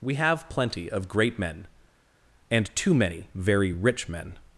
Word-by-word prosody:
We 135 +4 -2
have 160 +2 +2
plenty 115 -10 -3
of 95 -1 -4
great 110 +5 +1
men, 85 -5 -6 0.8
and 115 -4 +2
too 185 -4 +4
many 95 - +1
very 95 0 +2
rich 115 +9 0
men. 85 0 -11
105 Hz, 155 wpm, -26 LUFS, 90-125 Hz, 0.8 s, too